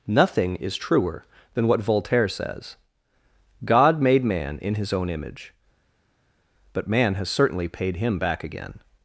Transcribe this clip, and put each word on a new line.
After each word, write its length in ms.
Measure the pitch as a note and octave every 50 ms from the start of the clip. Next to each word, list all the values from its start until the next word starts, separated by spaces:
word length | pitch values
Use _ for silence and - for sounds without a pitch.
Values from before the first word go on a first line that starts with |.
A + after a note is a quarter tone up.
| _
Nothing 480 | - G#2 B2+ F3+ F#3+ - - F#2 F2+ F#2
is 200 | - - - -
truer 520 | - - - E3+ C#3+ F#2 E2+ D#2+ B1 _ _ _ - _ _ _
than 140 | B2 A#2
what 140 | A2+ A2+ A2
Voltaire 460 | G#2 A2 G#2+ G#2 - - B2 B2 A2
says: 500 | G2 - - - - - - - - - _ _ _ _ _ _ _ _ _ _ _ _ _ _ _ _ _ A#2
'God 380 | - A#2 A#2+ C#3 D#3 D#3+ D#3
made 220 | C3+ B2+ C3 C3+ B2+
man 340 | A2+ F#2+ E2+ C#2+ C#2 D2 -
in 160 | - G2+ G#2
His 180 | G#2+ G2+ F#2+ G2+
own 160 | F#2 F2+ F2
image, 420 | E2+ D#2 C#2+ A#1+ - - - - _ _ _ _ _ _ _ _ _ _ _ _ _ _ _ _ _ _ _ _ _ _ _ _ _
but 140 | G2 -
man 280 | - G#2+ A#2+ B2+ G2+ G2
has 120 | F#2+ F#2+
certainly 400 | - - - C#3+ - D2+ F2+ F2
paid 280 | E2+ - - F#2+ F#2+ F2+
Him 240 | F2 A2+ A#2+ G2+ E2+
back 240 | F#2 F2+ D#2+ - -
again.' 360 | D#2 - - - - - - _ _ _ _